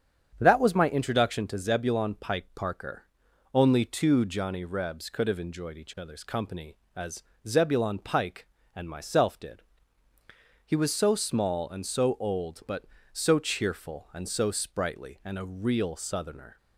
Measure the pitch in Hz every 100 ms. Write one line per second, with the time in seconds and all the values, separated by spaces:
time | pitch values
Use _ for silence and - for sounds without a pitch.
0 | _ _ _ - 147 247 247 180 160 139
1 | 131 123 117 - 101 101 92 113 123 113
2 | 107 98 - 95 - - 92 - 69 -
3 | _ _ _ _ _ 131 135 123 110 -
4 | 156 135 104 101 95 92 87 95 90 80
5 | - - 110 90 87 87 85 80 - -
6 | 82 76 - 117 107 87 78 - _ -
7 | 87 - _ _ 110 135 165 135 110 101
8 | - 151 92 - _ _ _ 92 85 78
9 | - 160 113 - 73 - _ _ _ _
10 | _ _ - - _ _ _ 156 151 -
11 | 208 214 - 117 101 87 82 95 92 -
12 | 127 123 107 95 85 80 - 98 - -
13 | _ - - 156 - - 101 - - 73
14 | - 87 92 - 107 - - - 87 -
15 | 67 78 98 95 92 92 113 120 92 80
16 | - 95 80 76 62 _ _